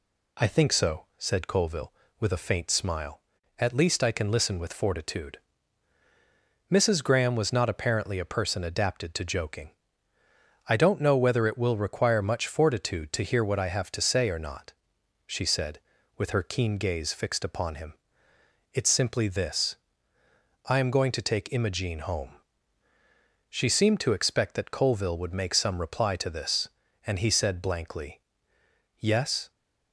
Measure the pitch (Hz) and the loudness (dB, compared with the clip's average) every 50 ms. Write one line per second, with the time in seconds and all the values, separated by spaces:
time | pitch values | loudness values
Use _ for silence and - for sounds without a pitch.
0 | _ _ _ _ _ _ _ - 123 101 - - 156 135 - - 104 85 78 - | _ _ _ _ _ _ _ 0 0 2 4 4 4 4 4 2 2 0 0 -4
1 | - _ _ _ - - - 92 - - - 98 87 80 82 80 67 - _ _ | -10 _ _ _ -4 -2 -2 -2 -2 0 0 0 0 2 -2 -8 -8 -10 _ _
2 | _ _ _ _ 113 101 92 87 - - 101 87 82 - - - - 92 82 78 | _ _ _ _ -2 0 0 -2 0 0 0 0 0 -2 -2 -2 0 -2 -4 -4
3 | 76 73 - _ _ _ _ _ _ _ _ - 120 123 123 123 165 185 - - | -6 -8 -12 _ _ _ _ _ _ _ _ -2 -2 -2 2 2 2 2 2 2
4 | 135 117 110 - 110 101 110 120 - - 101 87 85 85 - - - 101 90 82 | 0 0 0 0 0 0 2 0 0 0 -2 -4 -6 -8 -4 -2 -2 0 0 -2
5 | - - - 92 76 69 - - _ _ _ _ _ _ _ _ _ _ _ _ | -6 -6 -8 -8 -8 -10 -16 -20 _ _ _ _ _ _ _ _ _ _ _ _
6 | _ _ _ _ _ _ _ _ _ _ _ _ _ _ 170 202 - - 208 156 | _ _ _ _ _ _ _ _ _ _ _ _ _ _ 2 4 4 4 2 0
7 | 127 - 135 131 127 123 123 117 104 - - 123 120 113 101 - - 123 113 107 | 4 4 4 6 6 4 2 0 0 2 2 2 2 2 0 0 0 0 0 0
8 | 101 98 101 92 87 - - - 104 - - 101 87 85 85 - 104 95 - _ | -2 -2 -4 -4 -4 -2 -2 -2 -2 -2 -2 -4 -4 -2 0 0 0 0 0 _
9 | 101 85 - - 95 87 - 90 80 73 - - 71 - _ _ _ _ _ _ | -10 -8 -6 -6 -6 -2 -2 -4 -4 -4 -10 -14 -14 -16 _ _ _ _ _ _
10 | _ _ _ _ _ _ _ _ _ _ _ _ _ - 117 110 156 185 208 - | _ _ _ _ _ _ _ _ _ _ _ _ _ 0 4 4 6 4 4 4
11 | 147 147 139 131 123 123 120 123 110 110 - 123 117 123 117 101 104 98 - - | 4 4 4 6 4 4 4 4 2 2 0 0 0 0 0 0 -2 -4 0 2
12 | 123 120 117 110 98 101 113 - - - - - 156 160 127 104 - - - 85 | 2 4 4 2 2 0 -2 -2 -4 -4 2 4 4 4 4 0 -4 -4 -6 -6
13 | 78 76 - - 107 - 127 120 110 101 101 98 95 90 85 104 92 - - - | -6 -6 -6 -6 -2 0 2 2 2 2 0 0 0 -2 -2 -4 -6 -6 -6 -2
14 | - - - 131 127 104 85 82 78 73 67 - - - _ _ _ _ _ _ | -2 0 2 2 0 0 -2 -4 -6 -8 -10 -12 -16 -20 _ _ _ _ _ _
15 | _ _ _ _ _ - - - 98 - - - 82 76 76 - _ _ _ _ | _ _ _ _ _ -12 -8 -4 -2 -2 0 0 -2 -6 -8 -12 _ _ _ _
16 | _ _ _ - 101 - - 101 - _ - - 120 110 104 98 104 98 87 82 | _ _ _ -6 -4 0 0 -2 -2 _ -2 0 0 0 0 0 0 -2 -2 -2
17 | 78 - - - - 98 - - - 85 - - 90 82 78 76 80 76 - _ | -4 -6 -6 -6 -6 -4 -4 -4 -6 -6 -4 -4 -4 -4 -4 -8 -12 -14 -14 _
18 | _ _ _ _ _ _ _ _ _ _ _ _ _ _ _ 131 - - - - | _ _ _ _ _ _ _ _ _ _ _ _ _ _ _ 0 0 2 2 2
19 | 131 117 - 123 110 101 90 98 90 78 - - - - - _ _ _ _ _ | 0 0 0 0 0 0 0 -2 -2 -2 -2 -2 -2 -2 -4 _ _ _ _ _
20 | _ _ _ _ _ _ _ _ _ _ _ _ _ - 127 135 131 127 123 135 | _ _ _ _ _ _ _ _ _ _ _ _ _ 0 2 2 2 4 4 4
21 | 135 131 113 - 104 - 113 104 - - 135 123 117 107 90 90 95 87 82 78 | 2 2 0 -2 -2 0 -2 -2 -2 -2 -2 0 0 0 -2 -2 -4 -4 -6 -6
22 | 80 - 87 76 67 64 - - _ _ _ _ _ _ _ _ _ _ _ _ | -6 -4 -4 -6 -6 -10 -16 -20 _ _ _ _ _ _ _ _ _ _ _ _
23 | _ _ _ _ _ _ _ _ _ _ - - 143 123 - - 202 214 214 - | _ _ _ _ _ _ _ _ _ _ -4 -2 0 0 4 4 4 4 4 4
24 | - 131 104 90 - - - - 107 - _ - 101 - - - 139 135 123 101 | 2 0 0 2 0 0 0 0 -2 0 _ -8 -6 -6 -2 2 2 2 2 2
25 | 101 90 85 85 87 82 90 95 95 92 - - - 101 92 87 85 - - - | 0 -2 -2 -2 -4 -6 -4 -4 -4 0 0 0 0 0 -2 -2 -6 -6 0 0
26 | 113 104 95 - - 90 78 80 71 - - - - - _ _ _ _ _ _ | 0 0 0 -2 -4 -6 -6 -6 -4 -4 -4 -4 -4 -6 _ _ _ _ _ _
27 | _ - 104 90 113 110 - - - 101 92 87 90 95 90 85 82 - - 82 | _ -4 -4 0 0 2 2 2 2 0 -2 -2 -2 -4 -2 -4 -6 -8 -8 -10
28 | 73 71 - _ _ _ _ _ _ _ _ _ _ _ _ _ _ _ _ _ | -10 -10 -14 _ _ _ _ _ _ _ _ _ _ _ _ _ _ _ _ _
29 | - 107 107 117 139 - - - - - _ _ _ _ _ _ _ _ | 0 0 2 2 0 -2 -4 -6 -6 -10 _ _ _ _ _ _ _ _